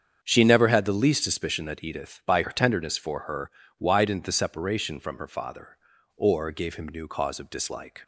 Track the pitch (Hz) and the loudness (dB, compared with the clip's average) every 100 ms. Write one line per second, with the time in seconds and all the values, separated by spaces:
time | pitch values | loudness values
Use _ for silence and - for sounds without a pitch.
0 | _ _ - 120 113 120 113 113 101 101 | _ _ 0 6 8 8 8 4 2 2
1 | 139 143 - - 80 - 78 76 80 73 | 2 0 -4 -4 -4 -6 -8 -8 -8 -10
2 | 71 - - 90 85 - - 92 78 - | -12 -10 0 2 2 0 2 2 -4 -6
3 | 80 73 - 73 71 _ - _ 85 101 | -6 -8 -6 -8 -10 _ -20 _ 2 4
4 | 104 95 87 - 92 - 90 107 - 71 | 2 0 -4 -4 -4 -4 -4 -4 -4 -8
5 | - 67 71 - 64 - - _ _ _ | -10 -10 -10 -8 -8 -12 -20 _ _ _
6 | _ _ 104 80 80 80 85 82 78 80 | _ _ 2 2 -2 -4 -6 -6 -10 -10
7 | 78 - 69 67 71 69 - 62 - - | -10 -4 -4 -4 -12 -8 -8 -8 -12 -20